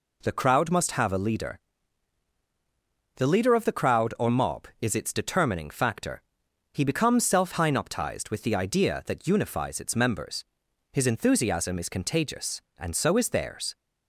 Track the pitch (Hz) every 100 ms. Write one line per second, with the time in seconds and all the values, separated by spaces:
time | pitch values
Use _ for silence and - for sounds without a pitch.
0 | _ _ - - 131 131 165 175 - -
1 | 110 95 101 107 65 - _ _ _ _
2 | _ _ _ _ _ _ _ _ _ _
3 | _ - 131 196 240 233 220 - 139 117
4 | 113 - 120 123 104 60 - _ 110 110
5 | - - - 185 147 87 73 - 123 -
6 | - 64 _ _ _ _ _ - 139 -
7 | 233 240 - 185 185 - 156 127 - -
8 | 76 53 - 104 - 101 95 180 160 69
9 | - 95 - 202 123 - 71 - - 113
10 | 123 85 - - - _ _ _ _ -
11 | 127 113 240 262 110 85 90 90 87 95
12 | - 165 151 - - - _ _ 87 -
13 | 151 214 226 95 69 - - - _ _